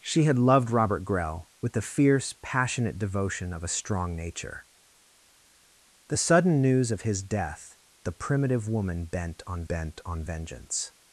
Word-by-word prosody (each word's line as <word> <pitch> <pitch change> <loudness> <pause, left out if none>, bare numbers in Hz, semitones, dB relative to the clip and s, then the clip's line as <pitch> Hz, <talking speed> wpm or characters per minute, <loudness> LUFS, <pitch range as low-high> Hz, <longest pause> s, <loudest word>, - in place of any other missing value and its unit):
She 160 - +3
had 145 -5 +4
loved 125 -1 +6
Robert 110 -4 +3
Grell 85 -4 -4
with 120 - -3
the 115 - 0
fierce, 140 +2 +3
passionate 125 -5 0
devotion 95 -3 -3
of 85 0 -10
a - - -5
strong 90 -1 -2
nature. 85 +1 -9 1.4
The - - -2
sudden 170 -2 +6
news 130 -2 +4
of 105 -4 -3
his 105 -4 -1
death 95 -5 -6 0.3
the 90 - -4
primitive 130 - 0
woman 90 -6 -3
bent 85 -1 -7
on 90 -3 -7
bent 80 -2 -6
on 85 -3 -7
vengeance. 80 -6 -5
100 Hz, 150 wpm, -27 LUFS, 85-125 Hz, 1.4 s, loved